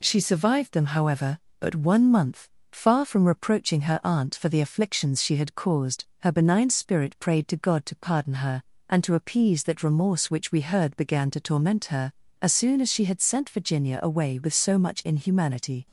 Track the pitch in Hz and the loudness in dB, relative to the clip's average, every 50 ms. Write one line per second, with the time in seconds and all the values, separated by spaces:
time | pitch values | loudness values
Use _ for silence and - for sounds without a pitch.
0 | - - - 208 180 - 190 160 180 214 254 285 269 - - 170 147 143 147 156 | -2 0 0 0 0 0 0 0 2 2 2 0 -2 -2 0 0 0 2 0 0
1 | 156 151 143 135 139 135 151 - _ - _ _ - - - 160 143 170 196 226 | 0 0 0 0 -2 -4 -4 -6 _ -20 _ _ -4 -4 -2 0 2 2 4 6
2 | 247 247 240 208 151 127 - - - _ - - - _ - - - 226 233 269 | 6 6 6 4 4 0 -4 -10 -20 _ -20 -20 -20 _ -20 0 2 4 4 4
3 | 285 - - 202 180 175 165 _ - - 214 190 - - 165 151 143 160 160 160 | 2 0 2 4 4 4 2 _ 0 0 0 0 0 -2 -2 -2 0 0 -2 0
4 | - 180 175 151 131 139 - - - 165 156 156 147 - - - 214 - - - | 0 0 0 0 -2 -4 -6 -4 -4 0 0 0 0 0 -2 -4 -2 -2 -2 -2
5 | - 143 135 - - - 160 139 151 143 _ - - 196 165 143 131 131 131 - | -2 -2 -2 -2 0 0 0 -2 -2 -4 _ -4 -2 0 0 0 0 -2 -6 -8
6 | - - _ _ - 180 156 170 165 170 175 208 247 262 - - - - 202 160 | -12 -20 _ _ -2 0 2 4 4 4 4 4 2 2 0 -2 -2 -2 0 0
7 | 139 143 - _ - 180 165 156 151 - 180 151 - 190 170 151 - - - _ | 0 -2 -6 _ -2 0 0 0 0 -2 -6 -2 0 0 0 0 -2 -6 -16 _
8 | - 175 170 151 143 139 135 135 139 139 131 131 - - - - _ - - 180 | -4 -2 -2 0 0 -2 -4 -2 -2 -4 -4 -6 -8 -12 -20 -20 _ 0 0 0
9 | - - 170 160 _ - - 240 233 214 175 151 - - 160 - - 156 156 160 | 2 2 0 0 _ -2 0 2 2 2 2 0 0 -4 -4 -2 0 0 2 2
10 | 180 202 185 160 - - 165 160 - - - 156 139 156 190 196 165 139 - - | 2 0 0 -2 -2 -2 -4 -4 -4 -2 -2 -2 -2 0 0 0 0 0 -2 -4
11 | 151 - 156 143 139 139 - 147 _ - 156 147 147 185 214 208 - - 151 135 | -4 -2 0 0 0 -2 -4 -6 _ -2 0 0 2 0 0 -2 -4 -4 -4 -4
12 | 131 135 _ - - - _ _ - 175 - - 233 247 277 269 262 226 - - | -4 -6 _ -14 -20 -20 _ _ -2 0 0 2 2 2 2 2 0 -2 0 -2
13 | 214 180 190 - - - - 185 277 - - 214 170 - 165 147 139 135 131 - | 0 -2 0 -2 -2 -2 -2 -2 -4 -4 -6 -6 -4 -2 -2 0 0 -2 -2 -2
14 | - 165 156 165 156 139 127 127 143 160 151 - - - 196 196 180 175 - - | -4 -2 0 0 -2 -2 -4 -4 -4 -2 -2 0 0 2 2 2 2 0 -2 -6
15 | - 165 156 147 - 190 185 190 165 143 127 123 - - 131 127 131 _ | -4 -2 -2 -2 0 0 0 2 0 0 -2 -4 -6 -6 -8 -8 -8 _